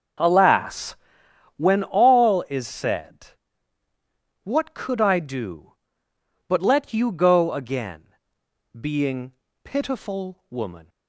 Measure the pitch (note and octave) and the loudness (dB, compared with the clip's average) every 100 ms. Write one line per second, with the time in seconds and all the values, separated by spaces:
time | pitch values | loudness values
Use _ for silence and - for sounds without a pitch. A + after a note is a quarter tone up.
0 | _ - E3+ F#3 F#3 A2 - - - - | _ -2 2 6 6 4 0 -12 -14 -16
1 | _ _ _ _ _ - E3+ G3 F#3+ G3 | _ _ _ _ _ -2 2 2 0 4
2 | B3 B3+ A#3 F#3+ - C#3 A#2+ - B2 F#2 | 4 6 4 0 -2 -6 -6 -6 -4 -4
3 | D2+ _ - _ _ _ _ _ _ _ | -6 _ -20 _ _ _ _ _ _ _
4 | _ _ _ _ - C#4 D#4 - - A#3 | _ _ _ _ -4 -4 -4 -10 -6 0
5 | G#3 F3+ D3 C3 G#2 D#2+ D#2+ _ _ _ | 2 0 -2 -6 -6 -10 -16 _ _ _
6 | _ _ _ _ _ F3 F#3+ C#4+ - A3 | _ _ _ _ _ -2 2 0 0 -4
7 | A#3+ E3 F3+ F3+ E3 C3 B2 C3 G#2 D#2+ | -4 2 4 4 2 -4 -6 -6 -6 -12
8 | _ _ _ _ _ _ _ A#2 D3 D3 | _ _ _ _ _ _ _ -10 -6 -2
9 | C#3 C3 B2+ _ _ _ - C#4 - C4 | -2 -4 -8 _ _ _ -8 -6 -4 -8
10 | - G3 F#3 F#3 _ B2 G2+ E2+ E2 _ | -6 -8 -10 -14 _ -6 -6 -8 -20 _